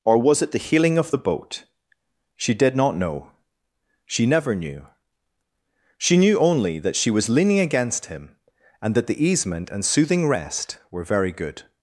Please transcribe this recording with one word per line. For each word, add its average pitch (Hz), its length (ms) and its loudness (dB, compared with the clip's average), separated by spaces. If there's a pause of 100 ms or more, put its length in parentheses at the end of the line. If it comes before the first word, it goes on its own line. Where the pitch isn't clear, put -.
Or 113 140 4
was 143 240 4
it 165 100 -2
the 120 60 -4
heeling 165 400 2
of 160 140 -2
the 139 80 0
boat? - 480 -6 (680)
She - 180 -4
did 127 220 2
not 131 200 0
know. 80 360 -6 (760)
She - 200 -2
never 143 300 0
knew. 73 320 -10 (1080)
She - 200 2
knew 196 220 4
only 123 400 2
that 87 160 -4
she - 160 0
was 107 180 0
leaning 196 300 2
against 131 460 -2
him 73 320 -16 (440)
and 107 140 -2
that 120 120 2
the 117 160 -2
easement 92 460 -2
and 101 140 -8
soothing 160 440 0
rest 90 520 -6 (100)
were 87 140 -8
very 95 300 -2
good. 78 300 -10 (200)